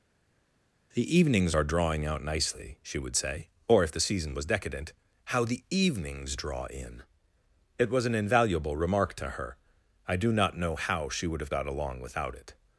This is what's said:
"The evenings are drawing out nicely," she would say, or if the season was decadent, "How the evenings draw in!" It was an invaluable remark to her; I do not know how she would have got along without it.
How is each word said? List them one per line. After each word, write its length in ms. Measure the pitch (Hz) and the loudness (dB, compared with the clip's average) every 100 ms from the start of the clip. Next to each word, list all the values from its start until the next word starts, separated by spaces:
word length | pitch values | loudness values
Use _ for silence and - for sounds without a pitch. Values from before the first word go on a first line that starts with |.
| _ _ _ _ _ _ _ _ _ | _ _ _ _ _ _ _ _ _
"The 220 | - 120 170 | -4 4 6
evenings 380 | 156 107 87 | 6 4 4
are 120 | 78 | 2
drawing 420 | 76 82 82 78 76 | 2 2 2 2 -2
out 160 | 76 | -4
nicely," 560 | 71 78 - - 55 - | -4 -2 -2 -4 -14 -16
she 140 | - 73 | -10 -8
would 180 | 64 | -4
say, 340 | 62 67 76 - _ - | -4 -4 -8 -12 _ 4
or 160 | 110 | 6
if 60 | 87 | 6
the 80 | 82 | 0
season 320 | - 98 78 | -2 -2 -4
was 140 | 71 78 | -6 -2
decadent, 460 | 104 - 69 73 - _ _ | -2 -2 -8 -10 -16 _ _
"How 200 | - 123 | -4 -2
the 180 | 117 123 _ | 0 -4 _
evenings 640 | 190 185 113 71 69 69 | 2 2 2 -6 -8 -8
draw 320 | 71 76 64 64 | -6 -6 -6 -8
in!" 380 | 65 58 58 - _ _ _ _ _ _ - | -10 -12 -14 -20 _ _ _ _ _ _ 0
It 120 | 113 | 2
was 160 | 127 120 | 2 2
an 100 | 113 | 0
invaluable 640 | 104 120 117 85 76 73 | 4 6 6 2 0 0
remark 360 | 85 101 - - | 2 4 2 -2
to 160 | 67 | -8
her; 260 | - 62 - _ _ _ _ - | -6 -10 -12 _ _ _ _ -4
I 80 | 90 | 0
do 160 | 117 | 2
not 260 | 110 95 82 | 4 2 2
know 200 | 85 78 | -2 -2
how 320 | - 90 69 | -2 -2 -2
she 180 | - 87 | -4 -2
would 140 | 78 | -4
have 80 | 73 | -2
got 180 | 73 | -2
along 360 | 69 69 71 62 | -2 -4 -4 -6
without 340 | 62 80 67 | -8 -6 -6
it. 180 | - - - _ | -8 -18 -20 _